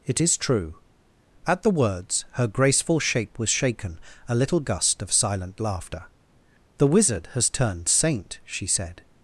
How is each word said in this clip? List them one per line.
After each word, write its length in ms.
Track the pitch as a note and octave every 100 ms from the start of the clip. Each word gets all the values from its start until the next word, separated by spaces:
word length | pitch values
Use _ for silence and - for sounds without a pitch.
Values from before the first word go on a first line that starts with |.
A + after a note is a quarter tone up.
"It 180 | - B2
is 180 | D#3 -
true." 440 | - A#2 D#2+ - _ _ _ _ _ _ -
At 180 | F3+
the 60 | A3+
words 560 | E3+ A2+ F#2 F#2 - -
her 140 | - A#2+
graceful 520 | B2+ C3+ - - D#3+
shape 400 | - B2 G#2 -
was 100 | A2
shaken 500 | - C3+ A2+ F#2 D#2+ - - -
a 80 | A#2+
little 240 | C3+ F3
gust 420 | C3+ F2+ - -
of 100 | G2
silent 480 | - G2+ G2+ F#2 F#2+
laughter. 460 | A2 F#2 - E2+ - _ _ _ _ _ _ -
"The 100 | C#3+
wizard 400 | F#3 G3+ G2+ -
has 160 | B2 -
turned 380 | - A#2+ F2+ F2
saint," 520 | - D#3+ B2 - -
she 240 | - - G2+
said. 360 | - F2 F2+ - _